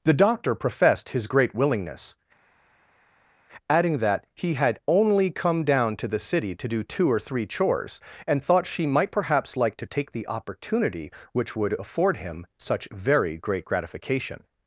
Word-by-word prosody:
The 160 -3 +5
doctor 220 +4 +4
professed - - +3
his 120 -5 -2
great 130 0 +3
willingness, 110 - -1 1.5
adding 160 0 +3
that 105 -4 0
he 175 -3 -2
had 130 - +1
only 195 -1 +4
come 165 -1 0
down 125 -7 +3
to - - -5
the 105 -1 -2
city 105 - 0
to 105 +8 -7
do 115 -2 -2
two 180 - +1
or - - +3
three 125 -5 -4
chores - - -1 0.3
and 140 -2 +1
thought 180 +3 +4
she 165 - -1
might 145 +7 +2
perhaps 160 -9 0
like 115 -4 0
to - - -8
take 145 0 -4
the 115 -3 -8
opportunity 100 - -3 0.2
which 125 -2 -2
would 105 -2 -1
afford 170 - 0
him 85 -1 -10
such - - -3
very 100 - +1
great - - -4
gratification. 130 -1 -4
135 Hz, 165 wpm, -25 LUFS, 105-165 Hz, 1.5 s, The